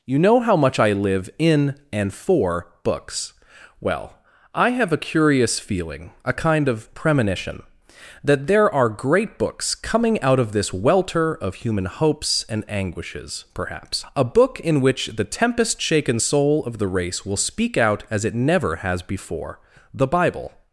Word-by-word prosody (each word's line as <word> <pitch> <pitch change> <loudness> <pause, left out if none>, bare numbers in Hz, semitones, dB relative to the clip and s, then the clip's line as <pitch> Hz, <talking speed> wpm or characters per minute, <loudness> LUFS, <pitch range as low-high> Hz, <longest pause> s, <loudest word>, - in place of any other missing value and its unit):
You 130 +3 -1
know 210 - +6
how 235 -3 +3
much 135 -1 +2
I 105 - +5
live 100 0 -1
in 145 -3 +2
and 100 -2 -2
for 85 - -1
books. - - -4 0.5
Well, - - -5 0.4
I 230 - +4
have 235 -7 0
a 150 - +2
curious 140 -9 +2
feeling, 85 -8 -8
a - - 0
kind 155 -3 +1
of 115 -3 -3
premonition 130 - -1 0.6
that 145 -1 +2
there 210 +1 +5
are 125 -4 +3
great 155 - 0
books - - -2
coming 225 -1 0
out 130 -1 +4
of 115 -5 -1
this 100 -4 -1
welter 160 - +2
of 95 -1 -7
human 100 -2 -4
hopes 150 - 0
and 110 -2 -5
anguishes, 95 -5 -7
perhaps - - -6
A 135 - +3
book 245 - +3
in 160 -4 +1
which 130 0 +2
the 110 -1 -4
tempest 230 - 0
shaken 145 -7 +1
soul 145 +6 +2
of 115 -2 -8
the 105 - -1
race 90 -1 -4
will 100 +1 -4
speak 220 - -1
out 105 -2 +2
as 105 -1 -3
it 110 +1 -2
never 160 +10 +1
has 90 -1 -4
before. 95 +1 -9 0.3
The 135 - +1
Bible 175 +3 -1
130 Hz, 165 wpm, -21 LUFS, 105-165 Hz, 0.6 s, know